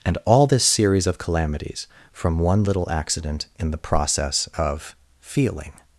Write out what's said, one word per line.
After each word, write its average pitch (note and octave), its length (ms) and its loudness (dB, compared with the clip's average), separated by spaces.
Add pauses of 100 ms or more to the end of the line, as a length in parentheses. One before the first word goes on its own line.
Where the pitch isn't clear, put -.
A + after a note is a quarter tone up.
And F2 200 0
all C3 220 6
this C3+ 180 2
series G2 420 2
of F2+ 120 0
calamities D#2+ 680 -4 (240)
from E2 280 -2
one F#2 240 2
little F#2+ 260 -2
accident D2+ 560 -4 (120)
in D#2+ 120 -4
the D#2 80 -4
process - 680 -2 (100)
of D2+ 380 -4 (240)
Feeling. F#2+ 540 -4 (240)